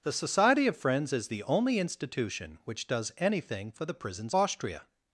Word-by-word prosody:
The - - -1
Society 260 +8 +5
of 230 - +3
Friends 140 +2 0
is 115 -6 -1
the 105 -2 -6
only 225 - +2
institution 125 - -4
which 115 -1 -7
does 115 -4 -2
anything 155 - -1
for 160 - -7
the 175 - -5
prisons 110 - -8
Austria. 195 0 0
135 Hz, 175 wpm, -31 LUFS, -, -, Society